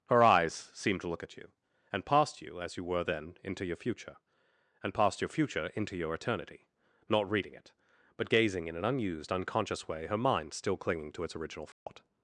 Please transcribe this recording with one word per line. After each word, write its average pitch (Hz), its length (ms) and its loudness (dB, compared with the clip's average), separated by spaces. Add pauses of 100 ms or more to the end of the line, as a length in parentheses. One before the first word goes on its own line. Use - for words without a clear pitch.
Her 120 140 8
eyes 90 500 6
seemed 95 280 0
to 87 80 -4
look 85 140 -4
at - 140 -14
you, - 140 -18 (400)
and 98 140 -4
past 143 360 2
you, 80 200 -10
as 87 160 -8
you 92 60 -6
were 87 200 0
then, 85 420 -4
into 95 220 -6
your 85 100 -4
future; - 400 -8 (680)
and 101 120 -4
past 104 280 2
your 95 60 -2
future 101 460 -2
into 104 220 -4
your 82 180 -2
eternity 82 520 -6 (460)
not 104 160 2
reading 92 260 -2
it, - 180 -20 (440)
but 110 140 -4
gazing 98 380 4
in 82 80 -6
an 87 80 -4
unused, 101 480 -2
unconscious 92 560 -2
way 80 180 -6
her 101 120 -2
mind 104 360 0
still 95 240 -2
clinging 78 340 -4
to 87 120 -6
its 78 100 -8
original 80 320 -8
thought. - 360 -18 (220)